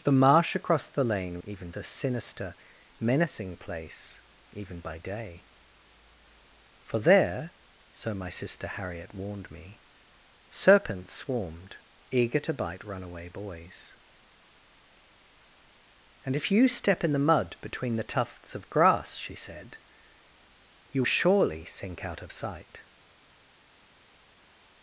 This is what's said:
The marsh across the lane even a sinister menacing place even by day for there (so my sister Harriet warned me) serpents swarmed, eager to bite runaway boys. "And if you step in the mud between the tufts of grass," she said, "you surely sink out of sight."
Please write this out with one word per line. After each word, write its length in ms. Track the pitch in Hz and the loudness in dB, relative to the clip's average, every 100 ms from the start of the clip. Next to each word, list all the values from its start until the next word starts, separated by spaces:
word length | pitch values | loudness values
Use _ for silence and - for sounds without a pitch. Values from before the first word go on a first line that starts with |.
The 80 | - | 6
marsh 440 | 135 131 156 165 | 8 8 8 6
across 320 | 180 - 160 - | -4 2 0 2
the 160 | - | 0
lane 360 | 120 101 92 87 | 2 2 -2 -6
even 260 | 101 101 87 104 | -8 -10 -8 -8
a 80 | |
sinister 720 | - - 131 123 - - 95 - - - - - | -8 -4 -2 -2 -6 -8 -10 -10 -20 -20 -20 -2
menacing 580 | 110 139 165 - 95 87 | 2 2 2 -2 -8 -8
place 600 | - 85 80 - - - - - - | -8 -8 -8 -12 -16 -18 -20 -20 -16
even 260 | 104 95 87 | -12 -10 -8
by 200 | 82 80 | -8 -8
day 460 | 90 104 107 85 - - - - - - - - - - - - - - | -6 -6 -8 -12 -20 -20 -20 -20 -20 -20 -20 -20 -20 -20 -20 -20 -20 -20
for 160 | - 110 | -4 2
there 540 | 123 196 101 95 160 - - - - | 6 6 6 0 -8 -14 -20 -20 -20
(so 220 | - 117 | -8 -4
my 160 | 98 90 | -4 -6
sister 380 | - 101 - 95 | -6 -8 -8 -8
Harriet 480 | - 92 85 85 95 | -6 -6 -8 -10 -8
warned 340 | 101 101 90 | -8 -8 -10
me) 320 | 80 87 104 - - - - - _ - | -14 -16 -20 -20 -20 -20 -20 -20 _ -14
serpents 600 | - - 196 - 95 90 | 2 6 6 4 -8 -8
swarmed, 680 | - - 123 87 82 92 - - - - | -10 -4 -2 -4 -8 -16 -20 -20 -20 -2
eager 260 | 127 120 147 | 2 2 0
to 160 | 156 | -2
bite 300 | 139 92 90 | -2 -4 -4
runaway 460 | 104 95 92 87 87 | -8 -8 -8 -10 -10
boys. 680 | 101 104 85 85 - - - - - - - - - - - - - - - - - - - - - - - - - | -10 -8 -10 -12 -16 -16 -20 -20 -20 -20 -20 -20 -20 -20 -20 -20 -20 -20 -20 -20 -20 -20 -20 -20 -20 -20 -20 -20 -10
"And 120 | 135 139 | -4 -2
if 160 | - | 2
you 160 | 202 254 | 6 6
step 360 | - - 180 | 4 2 2
in 100 | 160 | 2
the 140 | 143 143 | 4 4
mud 280 | 151 90 - | 4 2 -8
between 360 | - - 123 113 | -10 -4 -2 -2
the 160 | - | 0
tufts 420 | 139 120 - - | -2 -2 -6 -12
of 160 | 107 - | -12 -2
grass," 460 | 147 180 113 - - | 4 6 4 -2 -10
she 180 | - | -10
said, 440 | - - 85 120 - - - - - - - - - - - - | -10 -10 -12 -14 -18 -20 -20 -20 -20 -20 -20 -20 -20 -20 -20 -4
"you 140 | 135 120 | 0 2
surely 560 | - 175 202 135 80 | 4 4 6 4 0
sink 400 | 80 - 92 85 | -8 -10 -8 -6
out 180 | 92 82 | -8 -8
of 120 | 87 | -10
sight." 500 | - 113 90 - - - - - - - - - - - - - - - - - - - - - - | -8 -8 -8 -14 -20 -20 -20 -20 -20 -20 -20 -20 -20 -20 -20 -20 -20 -20 -20 -20 -20 -20 -20 -20 -20